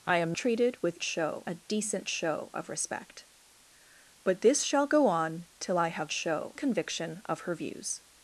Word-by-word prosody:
I 180 - +5
am 170 0 +1
treated 245 +3 +2
with 170 -1 -1
show 160 -3 -1
a 185 - -4
decent 210 +3 -2
show - - -1
of - - -7
respect! - - -5 1.0
But 190 -1 +2
this 260 +5 +7
shall 285 -1 +4
go 300 -1 +6
on 165 -2 +1
till 185 -2 0
I 170 0 +4
have 155 -2 -5
show 160 +7 -1
conviction 170 - -2
of 165 -1 -3
her 175 - -3
views." 160 - -5
180 Hz, 170 wpm, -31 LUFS, 165-235 Hz, 1.0 s, this